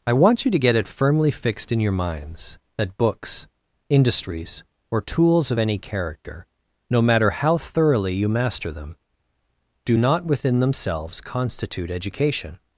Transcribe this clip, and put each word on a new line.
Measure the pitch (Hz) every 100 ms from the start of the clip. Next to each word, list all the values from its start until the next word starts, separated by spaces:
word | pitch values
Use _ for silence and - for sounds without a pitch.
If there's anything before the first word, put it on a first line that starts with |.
| -
I |
want | 123 190 240
you | 254
to |
get | 175 123 113
it | 101
firmly | - 139 156 156
fixed | - 123 104 -
in | 117
your | 107
minds | 95 87 80 76 80 - - _ -
that | 101 -
books, | 117 - - - - _ _ _ _
industries, | 139 123 - - 82 - - _ _ _
or | 113
tools | - - 170 170 139
of | 117
any | 110 104
character, | - 101 85 78 - 80 - _ _ _ _
no | 120
matter | 117 113 107
how | - 147 165
thoroughly | - 165 156 123 95
you | 92 104
master | 113 123 - 85
them, | 80 76 80 _ _ _ _ _ _ _ _ -
do |
not | 113 120 165 170
within | 143 139 123
themselves | 131 135 - 82 80 -
constitute | - 123 127 - 110 - 85
education. | 90 98 - 147 - 80 87 _